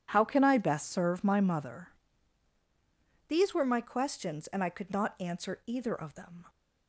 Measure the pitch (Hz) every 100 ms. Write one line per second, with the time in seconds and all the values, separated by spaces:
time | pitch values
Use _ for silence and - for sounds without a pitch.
0 | - 208 220 277 269 262 175 151 - -
1 | 175 175 202 202 190 160 135 120 175 _
2 | _ _ _ _ _ _ _ _ _ _
3 | _ _ _ 320 392 349 269 240 233 247
4 | 277 - 180 151 - 196 180 - 185 202
5 | 214 - 180 175 - - - 247 233 180
6 | 156 - 185 175 170 _ _ _